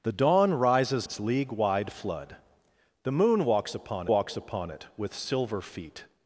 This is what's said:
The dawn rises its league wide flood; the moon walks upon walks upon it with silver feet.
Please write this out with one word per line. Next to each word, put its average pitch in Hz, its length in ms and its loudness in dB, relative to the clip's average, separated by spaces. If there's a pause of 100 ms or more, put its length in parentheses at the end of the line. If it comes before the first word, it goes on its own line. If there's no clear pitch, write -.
The 113 80 -2
dawn 175 420 4
rises 127 540 2
its - 180 -10
league 127 320 0
wide 104 400 0
flood; 80 440 -8 (680)
the 131 80 -2
moon 202 320 4
walks 107 300 0
upon 95 340 -6
walks 101 300 2
upon 90 340 -6
it 73 160 -14 (100)
with 104 180 -6
silver 113 480 -4
feet. - 420 -14 (220)